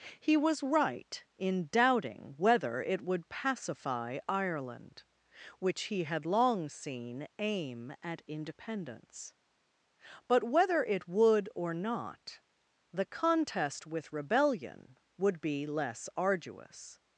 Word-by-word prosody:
He 310 0 +5
was 310 -1 +2
right 310 - +1
in 185 -2 -1
doubting 240 - +3
whether 185 - +4
it 190 - -1
would 180 -2 -3
pacify 140 - -3
Ireland, 160 -11 -4 0.6
which 185 -1 -1
he 200 -5 -2
had 160 -1 -4
long 205 -3 +3
seen 130 -1 -9
aim 150 - -4
at 170 -1 -7
independence; 160 +6 -10 0.9
but 250 0 +5
whether 325 - +4
it 185 -3 -2
would 215 +2 +5
or 170 -1 -3
not, 220 +8 -6 0.5
the 195 +3 -1
contest 315 - 0
with 160 -1 -7
rebellion 195 - 0 0.2
would 190 -3 +1
be 145 -2 -3
less 145 -6 -4
arduous. 185 -2 -3
185 Hz, 110 wpm, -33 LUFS, 150-235 Hz, 0.9 s, He